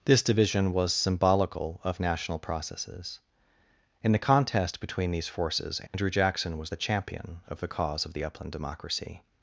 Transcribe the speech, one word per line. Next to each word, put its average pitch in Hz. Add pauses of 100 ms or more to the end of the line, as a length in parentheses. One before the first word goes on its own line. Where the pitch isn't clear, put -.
This 135
division 101
was 90
symbolical 92
of 92
national 85
processes. - (800)
In 110
the 107
contest 127
between 90
these 85
forces, -
Andrew -
Jackson 92
was 80
the 85
champion 87
of -
the 90
cause 76
of 78
the 76
upland 76
democracy. - (200)